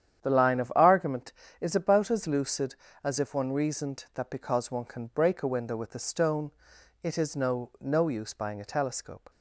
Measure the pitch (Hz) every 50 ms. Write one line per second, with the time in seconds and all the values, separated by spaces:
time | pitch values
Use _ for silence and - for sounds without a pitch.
0 | _ _ _ _ _ 139 135 131 127 127 127 123 120 117 - - 160 180 190 185
1 | - 147 131 123 - - _ - - - - _ - 175 170 190 175 - 196 208
2 | 202 - 233 208 - 165 143 143 139 - - - 139 127 - _ - - - -
3 | - 143 131 139 143 - - 143 131 131 135 143 151 151 143 - 151 139 135 -
4 | - _ _ - 123 _ - 131 - - 127 123 120 - 131 120 120 - - 123
5 | 117 117 _ 151 156 180 185 - - 135 127 123 120 117 117 110 113 - - 120
6 | - - - - 165 156 151 151 151 147 _ _ _ - - - - _ _ _
7 | - 170 - 170 160 147 - 143 131 127 127 123 120 - - _ - 135 143 160
8 | 170 160 127 107 110 - - - 110 104 104 101 104 - - 151 139 127 - -
9 | - - 90 - _ - _ _